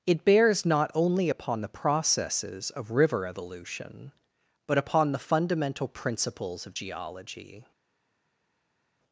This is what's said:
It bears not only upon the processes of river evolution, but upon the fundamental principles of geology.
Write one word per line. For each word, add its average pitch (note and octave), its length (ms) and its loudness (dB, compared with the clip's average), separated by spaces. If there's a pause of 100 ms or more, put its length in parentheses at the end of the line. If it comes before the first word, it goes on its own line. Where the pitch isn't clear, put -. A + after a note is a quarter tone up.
It F3 200 0
bears G#3 400 6
not D3+ 280 4
only F3+ 360 2
upon A#2+ 340 -2
the G2+ 60 -6
processes G2+ 1040 -2
of A2 200 -10
river B2 340 4
evolution, F2+ 880 -12 (540)
but C#3+ 120 2
upon D3+ 340 2
the C3 60 -2
fundamental D#3 720 0
principles G#2+ 800 -6
of F#2 100 -14
geology. F#2+ 920 -12 (1500)